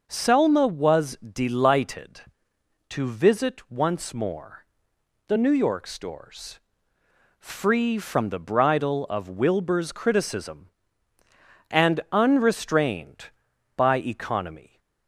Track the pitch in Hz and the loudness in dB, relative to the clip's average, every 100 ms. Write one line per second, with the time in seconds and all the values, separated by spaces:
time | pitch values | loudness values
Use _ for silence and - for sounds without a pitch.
0 | _ - - 254 311 294 262 151 151 160 | _ -4 2 4 6 4 2 2 2 2
1 | 143 - 113 101 123 123 131 139 120 - | 0 -12 -14 -4 -2 2 4 4 0 -10
2 | - - - _ _ _ _ _ _ - | -16 -20 -20 _ _ _ _ _ _ -6
3 | 131 113 175 214 262 - _ 123 156 175 | -6 4 4 4 -4 -8 _ -2 -2 -2
4 | - 120 107 78 92 - _ _ _ _ | -6 -6 -6 -6 -14 -20 _ _ _ _
5 | _ _ _ 214 247 285 175 92 - - | _ _ _ 0 2 2 2 -2 -8 -12
6 | 92 76 - - - - _ _ _ _ | -12 -12 -18 -18 -18 -20 _ _ _ _
7 | _ _ _ _ - - 196 233 233 220 | _ _ _ _ -18 -4 0 2 0 -2
8 | - 135 107 92 82 110 139 156 143 143 | -2 -2 -2 -6 -2 2 2 2 0 -4
9 | 139 104 92 92 139 190 175 175 165 - | -4 -6 -6 0 0 0 -2 -4 -4 -2
10 | 233 208 - 101 82 76 85 _ _ _ | 0 0 0 -8 -10 -16 -20 _ _ _
11 | _ _ _ _ _ _ _ 156 165 160 | _ _ _ _ _ _ _ 2 2 2
12 | - 202 240 277 226 - - 156 143 92 | 0 2 4 4 2 0 0 0 2 -2
13 | 71 - - _ _ _ _ - 131 131 | -10 -20 -20 _ _ _ _ 0 2 2
14 | 120 110 - 113 87 80 64 _ _ _ | -2 -8 -4 -4 -4 -14 -20 _ _ _